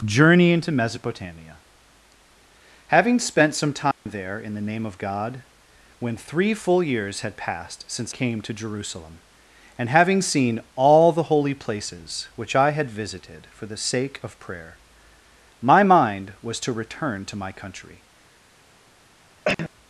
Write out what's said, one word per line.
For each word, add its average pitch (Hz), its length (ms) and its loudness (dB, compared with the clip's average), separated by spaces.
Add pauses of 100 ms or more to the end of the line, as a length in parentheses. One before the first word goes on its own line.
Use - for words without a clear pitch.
JOURNEY 160 480 6
INTO 170 200 0
MESOPOTAMIA 98 880 -6 (1300)
Having 220 320 4
spent 151 340 2
some 151 180 -2
time - 380 -4
there 98 300 -8
in 110 160 -10
the 104 60 -8
Name 110 220 -6
of 104 140 -10
God, 107 460 -6 (560)
when 117 180 -6
three 202 380 -2
full 180 260 0
years 113 400 -4
had 104 160 -8
passed - 500 -10
since - 240 -10
came 117 320 -4
to 117 120 -10
Jerusalem, 101 680 -12 (580)
and 120 100 -4
having 175 320 4
seen 127 380 0 (160)
all 156 380 6
the 160 180 -2
holy 143 240 2
places 98 800 -10
which - 180 -10
I 139 180 4
had 147 200 -4
visited 92 640 -12
for - 100 -14
the 104 120 -12
sake 135 480 -4
of 107 160 -14
prayer, 85 380 -16 (840)
my 165 240 6
mind 107 480 4 (100)
was 117 180 -8
to 131 120 -4
return 110 520 -6
to 107 120 -12
my 95 160 -8
country. 87 540 -18 (1800)